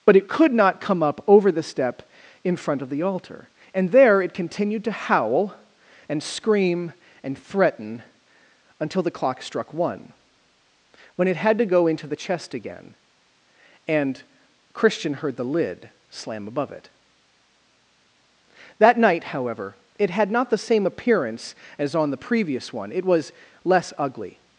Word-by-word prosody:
But 210 - +9
it 195 0 +6
could 320 -3 +4
not 200 -5 +4
come 195 -6 0
up 145 -2 -1
over 205 -1 +8
the 165 -2 -3
step 125 -4 -5 0.3
in 180 -1 0
front 150 -5 -4
of 140 - -9
the 145 +3 -4
altar, 195 +6 -6 0.2
and 190 -1 0
there 240 -7 +8
it 180 - -4
continued 205 +4 -4
to 230 - -1
howl, - - 0 0.5
and - - -4
scream, 180 - 0 0.3
and 135 0 -8
threaten, 115 - -1 0.8
until 170 +5 -2
the 170 - -2
clock 130 -4 -4
struck - - -8
one, - - -5 1.0
when 180 +1 +1
it 185 -2 0
had 220 +5 +2
to 240 - +3
go 180 -4 +3
into 160 -1 -1
the 150 0 -6
chest 180 -1 -6
again, - - -12 0.9
and 145 -4 -1 0.5
Christian 185 -9 +1
heard 140 -2 -6
the 125 - -5
lid 155 +6 -4 0.2
slam 105 -2 -11
above 110 - -5
it. - - -18 1.9
That 235 +2 +8
night, 200 -8 +4
however, 115 - -7 0.2
it 205 - +2
had 205 +2 0
not 245 +3 +1
the 220 - +1
same 215 -1 +1
appearance 175 - -1 0.2
as 145 +1 -3
on 155 -3 +1
the 135 - -4
previous 220 - -3
one; 100 - -9
it 185 - -4
was 170 -6 +1 0.3
less 180 0 +2
ugly. 140 -4 -7
180 Hz, 155 wpm, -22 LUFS, 145-205 Hz, 1.9 s, But